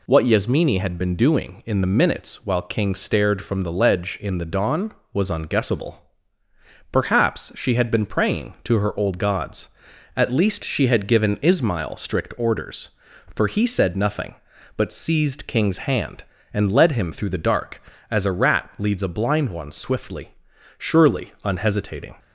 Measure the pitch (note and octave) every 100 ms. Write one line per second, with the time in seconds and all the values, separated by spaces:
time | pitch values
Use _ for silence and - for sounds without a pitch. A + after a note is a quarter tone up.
0 | - C3+ A#2+ A2 G#2 C#3 E3 F#2+ F#2 F2
1 | F2+ F2 B2+ D3 - F#2 - G2+ F#2 G2+
2 | F3 - - - G#2 F2+ - - G2+ F#2+
3 | - G#2+ G#2 G2 - F#2+ F2 F2 A#2 F#2+
4 | F2+ - G#2 F#2 E2 F#2+ G#2+ D#3 G#3+ -
5 | _ G2 F#2+ E2 D#2+ G2+ - E2+ - -
6 | _ _ _ _ _ _ _ - - C3
7 | - A#3 A2 - - - - A#2 A#2 A2
8 | G#2+ - G#3+ F2 B1 - - A2+ G#2 -
9 | G2+ F2+ G#2 F#2+ C#2+ - - _ - -
10 | - - B2 B2+ G#3 - - - B2+ A#2
11 | G2 A2+ G#2 G#2 E3 F3+ A#2 E2+ D2+ -
12 | - F#2+ - - A#2 G2+ - - - _
13 | _ - - - G#2 G3+ A#3 - F#2+ F2+
14 | G2+ - - - _ - - - G#2+ -
15 | - D#3+ D3 C3+ - A#2+ G#2 F#2 - B2+
16 | D#2+ - - _ _ G#2 G2+ A2 E3 B2
17 | F2 - G2+ E2+ A2 G#2 - - - -
18 | _ G#2+ F#2+ F2+ C3+ G#2+ - - G#2 G2
19 | F#2+ E2+ A#2 D#3 C3+ E2+ D2 - - B2+
20 | - E2 D2+ - _ _ - _ - E3
21 | D3+ F2 - _ G#2 F#2 A2 G2+ - D2
22 | A#1+ - _